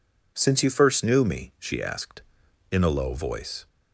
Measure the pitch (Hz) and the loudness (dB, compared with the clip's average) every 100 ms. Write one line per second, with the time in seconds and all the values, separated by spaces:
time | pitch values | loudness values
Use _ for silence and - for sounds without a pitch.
0 | _ _ _ - - 135 135 - 143 - | _ _ _ 0 2 2 0 4 4 4
1 | 107 135 113 64 64 _ - 60 50 50 | 2 2 2 -2 -8 _ -8 -6 -6 -8
2 | - - - _ _ _ _ 95 87 71 | -12 -16 -20 _ _ _ _ 2 2 2
3 | 65 64 65 57 - - - _ _ | -2 -4 -6 -6 -10 -14 -16 _ _